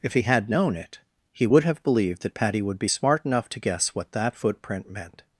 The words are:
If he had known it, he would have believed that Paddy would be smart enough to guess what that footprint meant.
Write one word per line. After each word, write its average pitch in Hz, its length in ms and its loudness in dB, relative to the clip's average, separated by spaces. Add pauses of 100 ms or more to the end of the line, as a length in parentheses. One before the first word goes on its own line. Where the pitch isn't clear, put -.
If 117 120 -4
he 123 100 2
had 113 260 2
known 156 260 2
it, - 240 -14 (320)
he - 160 0
would 143 180 6
have 165 200 -2
believed 101 380 0
that - 120 -6
Paddy 107 280 0
would 98 160 -4
be 107 100 -2
smart 139 400 0
enough 127 260 -2
to - 80 -10
guess 92 300 -2
what - 240 -8
that 113 240 -2
footprint 101 540 -4
meant. 92 340 -16 (160)